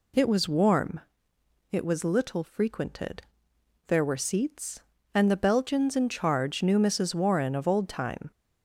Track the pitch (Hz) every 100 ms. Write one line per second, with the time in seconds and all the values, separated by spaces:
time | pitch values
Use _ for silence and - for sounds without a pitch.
0 | _ - 247 202 - 151 208 170 - 160
1 | _ _ _ _ _ _ _ 196 165 170
2 | 170 202 254 175 160 - 220 - 143 -
3 | - - _ _ _ _ _ _ - 165
4 | 147 131 - 190 285 - - - _ _
5 | _ 202 202 196 196 233 262 277 269 262
6 | 247 - 165 135 135 - 185 208 208 202
7 | 180 170 196 180 135 139 156 202 190 -
8 | 123 - - _ _ _